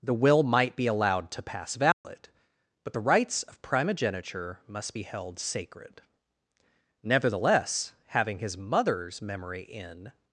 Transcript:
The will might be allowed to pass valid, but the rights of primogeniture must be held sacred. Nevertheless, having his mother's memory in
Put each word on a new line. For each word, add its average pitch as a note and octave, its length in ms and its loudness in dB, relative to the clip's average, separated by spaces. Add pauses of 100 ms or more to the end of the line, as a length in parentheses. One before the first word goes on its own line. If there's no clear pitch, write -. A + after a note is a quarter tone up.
The B2 120 2
will C#3+ 260 6
might B2+ 340 4
be B2 120 0
allowed G2+ 440 2
to - 120 -10
pass - 320 -8
valid, - 540 0 (540)
but - 100 -10
the B2 60 -4
rights F3 440 2
of - 180 -16
primogeniture G2 1040 -2
must G2+ 280 -10
be G#2+ 100 -8
held F2+ 360 -10
sacred. - 640 -10 (1000)
Nevertheless, A#2+ 920 2 (160)
having A2 300 0
his F#2+ 180 -6
mother's G2 640 -2
memory F#2 420 -8
in F2+ 500 -14 (200)